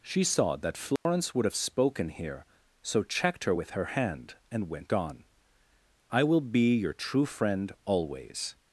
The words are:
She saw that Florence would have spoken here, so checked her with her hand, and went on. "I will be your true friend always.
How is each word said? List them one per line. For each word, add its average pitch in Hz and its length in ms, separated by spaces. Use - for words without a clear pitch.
She - 220
saw 98 340
that 82 200
Florence 170 580
would 120 100
have 98 100
spoken 127 540
here, 73 360
so - 220
checked - 400
her 95 120
with 85 180
her 95 140
hand, 85 500
and 107 200
went 78 240
on. 78 320
"I 127 120
will 160 180
be 120 340
your 95 180
true - 320
friend 98 460
always. 76 720